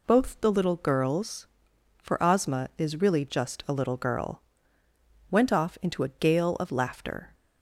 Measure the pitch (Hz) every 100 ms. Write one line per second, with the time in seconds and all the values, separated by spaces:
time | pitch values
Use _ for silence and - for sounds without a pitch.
0 | - 240 262 - 220 202 185 170 - 135
1 | 131 160 220 - - _ _ _ _ _
2 | - - 175 190 - 131 131 - 160 151
3 | 202 160 135 - 123 - - 139 127 127
4 | 127 117 - - _ _ _ _ _ _
5 | _ _ _ 196 254 190 160 - 175 -
6 | 135 _ 160 165 170 - - 127 127 -
7 | - - - _ _ _